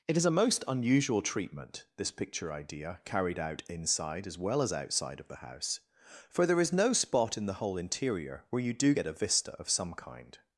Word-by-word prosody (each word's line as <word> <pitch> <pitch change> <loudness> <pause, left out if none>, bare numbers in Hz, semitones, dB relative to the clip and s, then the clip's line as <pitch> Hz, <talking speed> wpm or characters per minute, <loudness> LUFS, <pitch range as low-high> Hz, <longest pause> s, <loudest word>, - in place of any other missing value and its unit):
It 160 +1 +2
is 170 - +5
a 175 - +6
most 220 +7 +4
unusual 130 -2 +3
treatment, 70 -9 -5
this - - -2
picture 85 - -6
idea 75 +3 -9
carried 90 -2 -1
out 80 -1 -5
inside 80 +2 -1
as 85 - -9
well - - 0
as - - +1
outside - - -2
of - - -16
the - - -13
house, 60 +1 -5 0.5
for 175 - +3
there 175 -1 +4
is 175 0 +3
no 200 +7 +5
spot 115 - +3
in 105 - -4
the 100 - -3
whole 95 -2 -4
interior 85 - -4
where 125 - -1
you 120 -1 -1
do 140 +4 +5
get 145 - +1
a 80 - -4
vista 80 - +2
of - - -13
some - - +2
kind. 60 0 -15
100 Hz, 210 wpm, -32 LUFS, -, 0.5 s, a